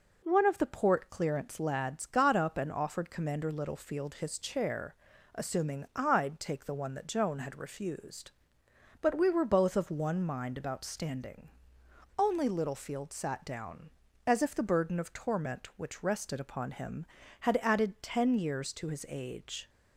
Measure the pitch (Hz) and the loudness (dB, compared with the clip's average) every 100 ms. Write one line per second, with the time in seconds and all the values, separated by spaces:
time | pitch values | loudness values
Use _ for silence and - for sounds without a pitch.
0 | _ _ 320 381 403 - - - 202 185 | _ _ 4 6 6 4 -2 4 4 4
1 | - - 160 147 - - 156 135 131 147 | 2 0 0 2 -4 -4 -2 0 -2 -6
2 | - 247 277 220 160 - 147 - 151 - | 0 4 6 6 2 0 -4 -2 -2 -4
3 | 165 - 151 147 156 151 147 143 - 143 | -6 -4 -2 -2 -2 -2 -4 -6 -6 -6
4 | 143 - 151 - - 277 190 117 - - | -6 -6 -6 -6 -4 -2 0 -2 -6 -14
5 | _ - _ - - 180 151 139 - - | _ -20 _ -10 -2 0 0 -4 -6 -2
6 | 285 233 143 160 - 143 - 143 135 135 | 4 4 2 -6 -6 -4 -4 -6 -6 -6
7 | 156 220 202 139 131 139 139 - 196 147 | -4 0 0 0 -8 -10 -14 -6 -6 -6
8 | - - - _ _ _ _ _ - - | -10 -16 -18 _ _ _ _ _ -20 0
9 | 311 302 370 339 262 190 185 202 170 151 | 2 4 4 4 6 6 6 2 -2 -2
10 | 156 175 175 131 123 127 139 131 - - | 0 0 -2 -2 -4 -4 -6 -6 -8 -6
11 | 156 131 120 - - - - - - - | -4 -4 -8 -14 -20 -20 -20 -20 -20 -20
12 | - - 415 349 262 175 156 135 - 139 | -8 2 2 4 2 2 0 -2 -6 -8
13 | 143 - 147 131 - 117 104 80 - _ | -8 -6 -4 -4 -6 -8 -8 -12 -18 _
14 | _ _ - 233 294 - 214 170 165 175 | _ _ 2 4 4 0 2 2 2 -2
15 | 165 - - 208 143 123 - - 160 - | -4 -6 -2 -2 -2 -6 -10 -12 -10 -4
16 | - 208 - 131 139 - 127 131 - 135 | -2 -2 -4 -8 -6 -6 -6 -6 -8 -8
17 | 165 - - - - 226 226 214 214 - | -10 -18 -20 -2 2 2 2 2 2 -2
18 | - 240 247 240 160 135 139 - 160 147 | -4 2 4 2 0 -2 -4 -6 -6 -6
19 | - 143 127 117 - - - _ _ | -6 -8 -8 -10 -10 -12 -12 _ _